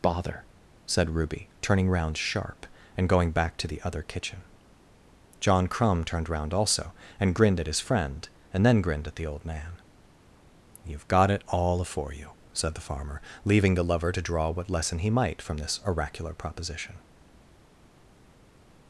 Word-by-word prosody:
"Bother!" 85 0 -1 0.4
said 85 -3 +2
Ruby, 80 -2 -3
turning 95 -2 +3
round 80 -4 0
sharp, - - -3 0.3
and 90 0 +2
going 90 -3 +5
back 80 0 0
to - - -2
the - - -8
other - - -5
kitchen. - - -7 1.0
John 90 -1 +4
Crumb 100 -5 +2
turned 80 0 -4
round 75 -1 -3
also, 105 +2 +2 0.3
and 95 -3 +3
grinned 105 -4 +6
at 80 - -3
his 75 0 +1
friend, 70 - -1 0.3
and 95 +4 +3
then 120 -4 +8
grinned 75 -4 -2
at 75 - -11
the 80 - -5
old 75 +1 -9
man. 80 +2 -10 1.1
"You've 75 -2 -12
got 95 +1 +7
it 100 - +1
all 90 0 +1
afore 75 -4 -5
you," 75 +1 -15 0.2
said 80 -1 -1
the - - -11
farmer, 75 0 -8 0.2
leaving 100 -2 +6
the 90 -1 +2
lover 85 0 +1
to 90 - -3
draw 80 -2 0
what 90 +2 -6
lesson 85 0 0
he 105 +5 0
might 125 +2 +1
from 80 - -6
this 75 0 -2
oracular - - -3
proposition. - - -8
85 Hz, 165 wpm, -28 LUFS, 80-95 Hz, 1.1 s, then